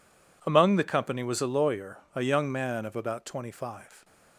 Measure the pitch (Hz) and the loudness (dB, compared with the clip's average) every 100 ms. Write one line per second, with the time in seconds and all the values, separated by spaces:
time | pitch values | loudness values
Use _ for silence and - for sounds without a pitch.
0 | _ _ _ _ - 151 185 196 - 147 | _ _ _ _ 4 6 6 4 2 0
1 | 127 123 123 120 127 135 147 107 98 - | -2 -6 -4 -2 0 2 0 0 -6 -16
2 | _ 131 127 143 143 131 131 117 107 117 | _ -4 0 0 0 -4 -4 -4 -4 -6
3 | 113 113 - 135 120 - 123 101 - - | -6 -8 -8 -10 -10 -10 -10 -10 -18 -20
4 | _ _ _ | _ _ _